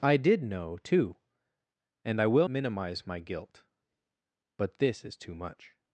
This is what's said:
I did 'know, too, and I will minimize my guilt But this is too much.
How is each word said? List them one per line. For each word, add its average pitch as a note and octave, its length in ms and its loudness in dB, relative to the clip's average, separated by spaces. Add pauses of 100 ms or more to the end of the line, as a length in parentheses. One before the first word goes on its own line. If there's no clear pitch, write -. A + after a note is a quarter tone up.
I C#3+ 140 6
did E3 240 4
'know, F2+ 360 -6
too, A#2+ 380 2 (880)
and A2 160 -2
I A2 60 4
will C3+ 240 4
minimize G#2 580 -6
my F2 140 -6
guilt E2+ 420 -12 (960)
But G2+ 160 -2
this C3 320 0
is - 100 -12
too - 180 -14
much. - 460 -12 (140)